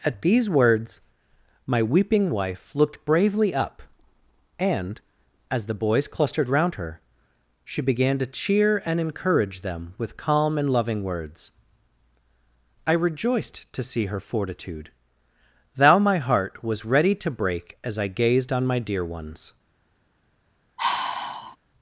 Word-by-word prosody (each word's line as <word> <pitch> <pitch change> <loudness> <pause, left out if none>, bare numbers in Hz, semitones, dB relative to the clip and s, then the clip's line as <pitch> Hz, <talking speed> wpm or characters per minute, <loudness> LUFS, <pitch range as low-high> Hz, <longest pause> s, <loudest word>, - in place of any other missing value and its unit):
At 100 - -2
these 220 +5 +3
words 115 - +3 0.7
my 120 -3 +2
weeping 190 - +3
wife 95 -1 -5
looked 150 +1 +1
bravely 200 +6 +3
up, - - -3 0.7
and, 140 - -2 0.5
as 120 -5 -2
the 110 - -3
boys 110 +6 +1
clustered 150 -2 -1
round 160 +6 +2
her, 80 -3 -9 0.6
she - - -5
began 130 +1 +2
to 135 - -1
cheer 205 - +2
and 165 0 -1
encourage 155 - 0
them 85 -2 -8
with 115 - -7
calm 150 0 +1
and 145 -2 0
loving 115 -4 0
words. 85 -4 -7 1.4
I 160 - +5
rejoiced 175 +8 -1
to 130 - -3
see 115 -4 -1
her 100 0 -5
fortitude, 90 -7 -7 0.9
thou 145 +6 +8
my 200 -2 +4
heart 120 - -1
was 110 -1 -3
ready 145 - +4
to 185 -3 -4
break 95 - -4
as 110 -3 -5
I 100 - 0
gazed 120 +6 +1
on 130 0 +1
my 125 -1 +1
dear 100 -6 -3
ones... 80 -1 -10
125 Hz, 130 wpm, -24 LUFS, 100-160 Hz, 1.4 s, thou